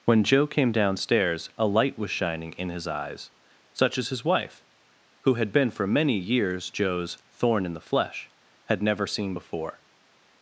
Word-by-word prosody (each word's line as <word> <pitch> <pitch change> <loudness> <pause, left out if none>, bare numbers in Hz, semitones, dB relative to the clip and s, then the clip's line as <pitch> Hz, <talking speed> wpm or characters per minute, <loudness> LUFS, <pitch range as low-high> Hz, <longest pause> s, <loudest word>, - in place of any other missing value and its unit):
When 115 -2 +6
Joe 135 +7 +5
came 145 -5 +2
downstairs 95 -5 +1
a 110 - +3
light 110 +6 +3
was 105 -2 -5
shining 80 -1 -3
in 90 0 -5
his 85 -1 -7
eyes, - - -6 0.4
such - - +1
as - - -2
his - - -5
wife - - 0 0.6
(who 130 - +4
had 115 -3 -1
been 135 0 +4
for 105 -2 -3
many 135 +3 +3
years 90 -3 -1
Joe's 90 -3 -2
"thorn 110 -6 +1
in 85 - -5
the 80 - -13
flesh") - - -1 0.3
had - - -1
never 105 -1 +1
seen 100 -1 -3
before. 85 -2 -7
100 Hz, 175 wpm, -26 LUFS, 90-115 Hz, 0.6 s, When